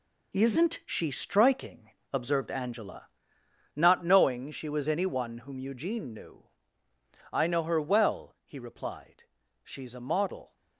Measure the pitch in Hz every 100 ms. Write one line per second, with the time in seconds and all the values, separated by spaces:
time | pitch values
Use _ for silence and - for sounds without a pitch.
0 | _ _ _ 190 233 302 339 - - -
1 | 160 - - 196 254 269 110 92 - _
2 | _ 131 123 139 120 131 123 117 101 -
3 | - _ _ _ _ _ _ - 170 185
4 | 170 190 147 123 135 143 151 151 143 156
5 | 185 131 117 117 139 131 131 131 165 233
6 | 143 107 85 58 _ _ _ _ _ _
7 | _ _ - 135 165 170 160 165 147 208
8 | 185 90 76 _ _ 139 117 - 123 82
9 | - _ _ _ _ _ - - 127 120
10 | 123 180 202 92 - _ _